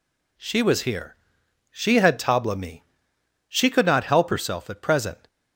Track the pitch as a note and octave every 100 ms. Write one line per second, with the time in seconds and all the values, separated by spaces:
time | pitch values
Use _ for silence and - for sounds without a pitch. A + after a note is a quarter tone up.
0 | _ _ _ _ - A3 A3 A#2+ - G2
1 | D2+ _ _ _ _ _ _ - - A#3+
2 | F#3 C3 - B2 A2+ G2 F2 E2 _ _
3 | _ _ _ _ _ - B3+ - F3+ C3+
4 | - D3 E3+ B2 - F2 - G2+ - D3+
5 | G#2 E2 _ _ _